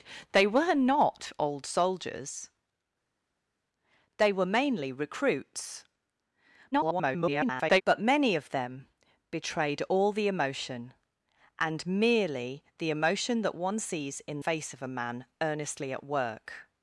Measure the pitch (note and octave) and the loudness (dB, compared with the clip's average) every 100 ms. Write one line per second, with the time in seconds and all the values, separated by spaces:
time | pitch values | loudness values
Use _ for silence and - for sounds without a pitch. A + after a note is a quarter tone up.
0 | - - - G3 G3+ A#3+ E4+ D4+ B3+ C#4+ | -16 -18 2 4 6 4 4 4 4 6
1 | F#3+ - - - D3 C#3+ - - F3+ F#3 | 4 0 -14 -4 -4 -2 -2 2 2 0
2 | - - C#3 - - _ _ _ _ _ | -6 -8 -10 -12 -16 _ _ _ _ _
3 | _ _ _ _ _ _ _ _ _ _ | _ _ _ _ _ _ _ _ _ _
4 | _ - G#3 F#3+ F#3 A3 C#4+ G#3+ C3+ B2+ | _ 2 4 4 2 4 2 0 -2 -4
5 | D3 - C4+ C#3+ - - - - - _ | -6 0 2 2 -4 -12 -12 -14 -18 _
6 | _ _ _ _ _ _ - C#4 D#3+ F3 | _ _ _ _ _ _ -2 0 2 2
7 | D3 C3+ E3 D3 C3+ B2+ D#3 F#3+ G3 E3+ | 0 0 0 2 0 0 0 0 2 2
8 | G#3+ D4 C4 E3 - C#3 B2 C3 C3+ _ | 2 2 2 0 -2 -4 -4 -8 -18 _
9 | _ _ _ E3 - - D3 D3 D3 F#3+ | _ _ _ -8 -6 -2 -2 -2 0 2
10 | G3+ G#3 G#3 F#3 C#3 C3+ - B2+ B2 _ | 2 2 -2 0 -2 -2 -8 -8 -10 _
11 | _ _ _ _ _ - D#3+ D#3+ F3 F#3+ | _ _ _ _ _ -4 -2 -2 -2 2
12 | A3+ A#3 F#3 C3 B2 C#3+ _ _ E3 D3+ | 4 4 2 -2 -6 -8 _ _ -2 2
13 | D#3 G3 - A#3 F#3+ D#3+ F#3 G#3+ - E3 | 2 2 0 0 0 -2 -2 -2 -4 -4
14 | C#3 - - D3 D#3 E3 - C3+ C3 B2+ | -4 -8 -8 -6 -2 -4 -6 -10 -8 -6
15 | A#2+ A#2+ C3 _ D#3+ D3 D3 - C#3 C3 | -6 -6 -12 _ -2 -2 -6 -6 -6 -6
16 | C#3 C#3+ A#2+ G#2+ - - - _ | -4 -2 -2 -6 -14 -16 -18 _